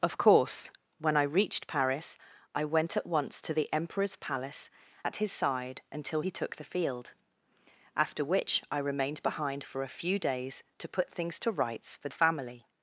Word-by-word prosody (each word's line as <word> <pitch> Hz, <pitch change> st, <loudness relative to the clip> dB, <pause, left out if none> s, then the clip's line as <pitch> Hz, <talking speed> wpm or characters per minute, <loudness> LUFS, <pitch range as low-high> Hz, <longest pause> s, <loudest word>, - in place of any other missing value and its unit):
Of -, -, +2 dB
course, -, -, +7 dB, 0.3 s
when 155 Hz, -1 st, +2 dB
I 145 Hz, -, +6 dB
reached 175 Hz, +8 st, +2 dB
Paris 135 Hz, +1 st, 0 dB, 0.4 s
I 150 Hz, -, +1 dB
went 160 Hz, +2 st, +2 dB
at -, -, 0 dB
once 155 Hz, -5 st, 0 dB
to 160 Hz, -, -2 dB
the 155 Hz, -1 st, 0 dB
Emperor's 190 Hz, +5 st, 0 dB
palace 135 Hz, +3 st, -4 dB, 0.3 s
at -, -, -2 dB
his 215 Hz, -2 st, +1 dB
side 130 Hz, -1 st, -1 dB
until 150 Hz, +2 st, -2 dB
he 185 Hz, +5 st, -1 dB
took -, -, -4 dB
the 150 Hz, -, -11 dB
field, 135 Hz, -7 st, -3 dB, 0.8 s
after -, -, +2 dB
which -, -, +3 dB
I 145 Hz, -, 0 dB
remained 140 Hz, +1 st, -1 dB
behind 140 Hz, -2 st, -1 dB
for 135 Hz, 0 st, -5 dB
a 135 Hz, -, -5 dB
few 185 Hz, +8 st, -1 dB
days 130 Hz, -6 st, -2 dB
to -, -, -7 dB
put 185 Hz, -, -1 dB
things 170 Hz, -1 st, -3 dB
to 230 Hz, -, +2 dB
rights 115 Hz, -, -2 dB
for 145 Hz, -, -7 dB
family. 135 Hz, -8 st, +1 dB
150 Hz, 180 wpm, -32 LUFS, 135-165 Hz, 0.8 s, course